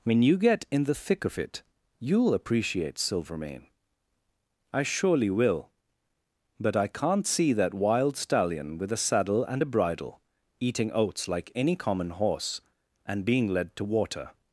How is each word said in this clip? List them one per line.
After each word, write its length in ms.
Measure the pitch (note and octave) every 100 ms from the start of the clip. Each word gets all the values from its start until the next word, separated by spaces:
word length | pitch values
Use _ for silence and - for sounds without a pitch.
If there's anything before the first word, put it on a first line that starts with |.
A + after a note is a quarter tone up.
When 200 | A#2 A#2
you 160 | B2 F#3
get 260 | A#3 A3 -
in 140 | C#3+
the 100 | C#3+
thick 300 | D3 - F#3+
of 120 | - -
it 240 | - - _ _ _ _
you'll 340 | A#2+ G#3 A#3+
appreciate 640 | G2+ - A#2 G#2 F#2+ D#2 -
Silvermane." 680 | - F#2+ D#2+ D#2+ D2+ C2 - _ _ _ _ _ _ _ _ _ _
"I 80 | C3
surely 480 | C#3 - F#3+ D#3+ G#2
will. 400 | G2 A#2+ E2 - _ _ _ _ _ _ _ _ _
But 160 | A2
I 120 | G2+ G2+
can't 400 | - D3+ G3+ -
see 260 | - D#3+
that 220 | G#2+ F2+
wild 420 | G2 G#2 A#2+ C#3 C3+
stallion 600 | - B2+ F2 D#2+ D2 D#2+
with 120 | G2
a 120 | A2+
saddle 400 | - A2 F#2+ G#2+
and 200 | B2+ C3
a 80 | D3+
bridle, 520 | A#2 F2 E2 B1+ - _ _ _ _
eating 320 | B2 A#2+ A2
oats 340 | A2 G#2 - -
like 240 | F2 -
any 220 | B2 C#3+
common 360 | F3+ - F#2+ F2
horse, 500 | E2+ G#2+ D2+ - - _ _ _ _
and 200 | - G2+
being 240 | F#2+ B2+ G#2+
led 260 | F2+ F2
to 80 | -
water." 480 | G2+ A2 G#2 - C#2 _ _